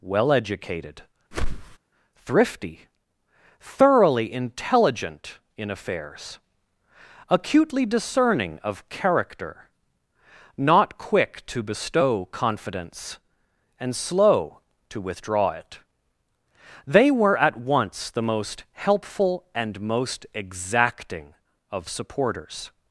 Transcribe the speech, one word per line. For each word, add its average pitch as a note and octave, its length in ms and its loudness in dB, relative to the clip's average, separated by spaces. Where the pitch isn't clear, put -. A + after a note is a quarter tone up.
Well G2+ 300 0
educated, F#2+ 720 -4
thrifty, - 720 -2
thoroughly F3+ 720 4
intelligent B2 1040 0
in G#2 140 -8
affairs, D#2 720 -10
acutely C4+ 580 2
discerning G3+ 800 0
of G#2 240 -6
character, - 800 -4
not D#3 420 2
quick - 480 0
to A#2+ 160 -6
bestow A2 680 0
confidence, - 840 -6
and B2+ 160 -6
slow F3 640 2
to G#2+ 120 -10
withdraw F#2+ 500 -2
it, - 280 -16
they A3+ 280 6
were G3+ 260 2
at C#3+ 180 2
once A#2+ 540 -2
the A#2 120 -2
most A2 500 -4
helpful G3 720 -2
and G#2+ 260 -4
most A2+ 540 -4
exacting F#2 1000 -2
of F#2 180 -8
supporters. - 840 -6